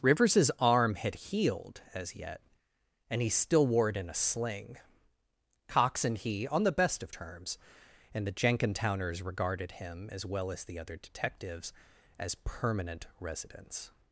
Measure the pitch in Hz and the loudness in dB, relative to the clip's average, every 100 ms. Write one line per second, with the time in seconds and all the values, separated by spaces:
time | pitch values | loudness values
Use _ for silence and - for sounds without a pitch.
0 | 131 156 233 208 131 - 123 120 117 101 | 6 6 6 6 4 4 6 6 4 2
1 | 107 - - 202 170 90 92 - - 92 | -4 -6 -6 0 0 0 -10 -18 -12 -10
2 | 92 - 82 - _ _ _ _ _ _ | -10 -10 -10 -12 _ _ _ _ _ _
3 | _ 117 117 - - 160 135 117 110 101 | _ -2 0 0 4 4 6 4 2 0
4 | 85 - - 117 117 101 104 123 - _ | -6 -2 -2 0 -4 -4 -10 -16 -20 _
5 | _ _ _ _ _ _ - - 127 - | _ _ _ _ _ _ 2 4 4 4
6 | 131 113 117 101 123 160 208 160 180 - | 0 0 -2 -4 0 2 2 2 0 0
7 | - - 82 85 90 - - - - - | -10 -12 -12 -12 -12 -12 -14 -20 -20 -20
8 | - 110 101 98 120 120 110 101 110 98 | -8 -4 -4 2 2 4 0 0 0 0
9 | 90 85 92 92 92 92 90 - 90 85 | -2 -4 -6 -2 -2 -2 -6 -10 -12 -10
10 | 104 101 95 98 92 90 - 85 82 82 | -10 -10 -4 -4 -4 -6 -8 -10 -10 -12
11 | - - 120 - 95 85 - - - _ | -14 -6 -6 -6 -10 -8 -12 -16 -20 _
12 | _ - 90 - - - 120 104 85 85 | _ -10 -8 -6 -8 -4 -2 -2 -4 -8
13 | - _ 85 80 - - - - - _ | -12 _ -8 -8 -12 -16 -14 -14 -14 _
14 | _ | _